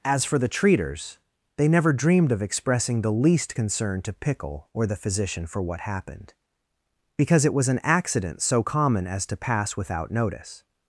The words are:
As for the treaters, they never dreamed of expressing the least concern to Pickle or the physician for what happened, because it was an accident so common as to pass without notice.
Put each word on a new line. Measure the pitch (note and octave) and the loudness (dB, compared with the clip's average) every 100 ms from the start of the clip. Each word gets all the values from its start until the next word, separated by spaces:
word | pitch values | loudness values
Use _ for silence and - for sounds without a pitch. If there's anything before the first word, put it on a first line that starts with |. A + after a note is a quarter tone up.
As | C#3 C#3 | 0 0
for | - C#3+ | 2 0
the | A#2+ | 0
treaters, | - G3+ D#3 D2 C#2+ - - _ _ _ - | 2 4 4 2 -8 -12 -18 _ _ _ 0
they | D3+ | 4
never | E3+ D#3+ | 4 4
dreamed | C3 C#3+ F3+ D#3 | 2 4 4 4
of | G#2+ | 2
expressing | G2+ - - B2 - A#2 | -2 -4 0 0 0 0
the | G#2+ | 0
least | G#2+ D3 E3+ - | 2 4 4 0
concern | - A2 - G#2+ F#2+ | -4 -4 -2 -2 -4
to | G2 | -6
Pickle | - D3 C3+ C#2+ D2 _ | -6 -6 -4 -8 -10 _
or | A2 | -4
the | A2 | -2
physician | G2+ G#2+ G2 F#2+ - E2 | -2 -4 -2 -4 -4 -6
for | G2+ | -6
what | F2 E2+ | -6 -6
happened, | - F#2+ - - - _ _ _ _ _ _ _ _ - | -6 -8 -8 -16 -18 _ _ _ _ _ _ _ _ -2
because | C#3+ E3+ C#3 | 4 4 4
it | |
was | C#3 B2+ | 2 0
an | B2+ | 0
accident | - E3+ - B2+ F2+ - | 2 0 2 -4 -4 -6
so | - B2 | 0 0
common | G#2 D3+ C#3+ G#2+ F2+ | 0 0 2 0 -2
as | F#2+ - | -6 -6
to | G2+ | -6
pass | - A2 G#2 - | -2 -2 -2 -6
without | F#2+ E2+ D#2+ | -6 -6 -4
notice. | A2 A2+ - - - _ _ | -2 -2 -4 -14 -20 _ _